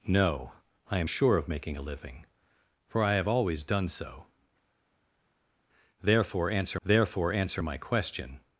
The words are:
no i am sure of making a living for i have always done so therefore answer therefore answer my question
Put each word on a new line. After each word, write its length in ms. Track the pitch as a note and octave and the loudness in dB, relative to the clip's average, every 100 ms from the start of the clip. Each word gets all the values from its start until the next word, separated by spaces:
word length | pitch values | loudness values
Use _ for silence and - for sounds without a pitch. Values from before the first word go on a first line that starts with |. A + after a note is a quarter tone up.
| - | 2
no 460 | G2 F#2 C#2 - - _ _ - | 4 4 2 -8 -16 _ _ -4
i 100 | F#2+ | -2
am 100 | |
sure 320 | E2+ - C3+ F#2+ | -2 2 4 4
of 120 | D2+ | 0
making 280 | D2+ - C#2+ | -6 -6 -8
a 40 | |
living 440 | C#2+ C#2+ C#2+ C2 - _ _ _ _ _ _ | -8 -8 -12 -16 -20 _ _ _ _ _ _
for 160 | A2+ | 0
i 120 | G#2 | 2
have 120 | G2+ F#2 | 2 2
always 380 | B2 G2 D#2+ | 0 0 -2
done 240 | D2+ G2+ F2+ | -2 -2 -2
so 380 | - - C2+ - _ _ _ _ _ _ _ _ _ _ _ _ _ _ _ _ _ | -4 -10 -14 -20 _ _ _ _ _ _ _ _ _ _ _ _ _ _ _ _ _
therefore 480 | F#2+ A2+ G#2+ F#2+ F2 | 4 4 4 0 0
answer 280 | G2+ F#2 F2+ | 0 -2 -4
therefore 480 | - G#2+ G#2+ G2 E2+ | 2 4 4 0 0
answer 280 | G2+ F#2+ - | 0 -2 -2
my 160 | D#2 C#2+ | -4 -6
question 640 | - A#2 - - B1+ C2+ _ | -2 -2 -2 -8 -12 -16 _